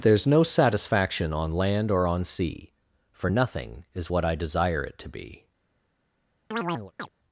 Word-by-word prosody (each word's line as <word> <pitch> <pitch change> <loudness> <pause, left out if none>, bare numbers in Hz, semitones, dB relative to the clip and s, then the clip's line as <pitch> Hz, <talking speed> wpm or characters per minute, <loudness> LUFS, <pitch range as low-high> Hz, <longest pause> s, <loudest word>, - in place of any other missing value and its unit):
There's 105 -2 +5
no 145 +3 +6
satisfaction 105 - +2
on 80 +1 -3
land 100 +4 0
or 90 -2 +2
on 85 +1 -1
sea, 90 - -3 0.4
For 90 - -4
nothing 120 +6 -2
is 90 -1 -6
what 90 -1 0
I 80 0 0
desire 85 -2 -1
it - - -12
to - - -11
be." - - -16
90 Hz, 140 wpm, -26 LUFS, 85-105 Hz, 0.4 s, no